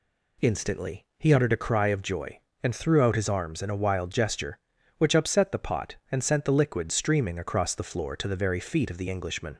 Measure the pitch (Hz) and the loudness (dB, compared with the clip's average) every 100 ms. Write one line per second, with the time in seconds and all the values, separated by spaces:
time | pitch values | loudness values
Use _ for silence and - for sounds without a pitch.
0 | _ _ _ _ 127 101 - - 92 - | _ _ _ _ 0 0 -4 -4 -6 -10
1 | _ _ 156 139 123 113 - 110 104 101 | _ _ 4 4 4 0 0 2 2 0
2 | 98 87 67 - _ _ 135 - 165 156 | -2 -4 -6 -14 _ _ -4 -2 2 4
3 | 123 113 104 98 82 80 98 101 101 95 | 6 2 0 -2 -4 -6 -6 0 0 0
4 | 90 120 107 - 71 - _ _ _ _ | -2 0 0 -2 -8 -10 _ _ _ _
5 | 160 160 151 - 190 - - 80 - - | 4 4 4 2 2 -2 -4 -4 -6 -16
6 | _ 131 - 151 143 139 147 87 82 - | _ -4 0 0 4 2 2 0 -2 -2
7 | - 156 104 85 - 104 - - - 90 | 2 2 0 -4 -2 -2 0 -4 -6 -6
8 | 73 69 101 92 95 90 - 170 123 85 | -6 -6 -4 -2 0 0 -2 -2 -2 -4
9 | 92 92 85 - 78 | -6 -6 -6 -8 -8